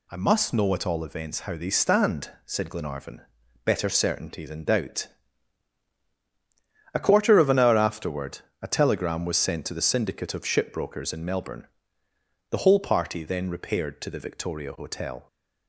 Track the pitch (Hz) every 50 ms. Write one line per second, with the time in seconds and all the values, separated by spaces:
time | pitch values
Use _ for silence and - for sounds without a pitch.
0 | _ _ - 90 92 147 214 214 - - - 110 104 95 95 87 - 92 85 82
1 | 80 76 - 80 80 78 82 - - - 87 78 82 92 - - - - 185 226
2 | 220 127 87 73 - - - _ _ - - - 90 80 - 85 78 73 69 67
3 | - - 60 62 - _ _ _ _ _ _ _ _ - 101 - - 98 - -
4 | - 95 76 - 80 82 - - 78 67 76 78 82 - 110 98 73 - - -
5 | - - _ _ _ _ _ _ _ _ _ _ _ _ _ _ _ _ _ _
6 | _ _ _ _ _ _ _ _ _ _ _ _ _ _ _ _ _ _ - -
7 | - - 202 208 208 - 214 190 151 135 135 135 127 120 113 107 107 107 - -
8 | - 87 73 71 69 67 - - _ _ _ _ - - - - 147 139 110 92
9 | 87 85 82 82 85 87 85 - - - 87 80 71 - 85 80 - - - 127
10 | 113 98 - - 92 - - 85 - - - 139 - - - 82 76 71 - 73
11 | 69 - - 80 82 87 95 95 - - 60 58 - _ _ _ _ _ _ _
12 | _ _ _ _ _ _ _ _ _ _ - 104 - 190 202 202 196 - 110 90
13 | 82 - - 85 80 - 92 90 90 92 87 87 - - 107 95 80 73 71 _
14 | - - 76 76 - - - - - 92 80 76 73 69 - - 73 73 - -
15 | 85 69 64 62 - _ _ _ _ _ _ _ _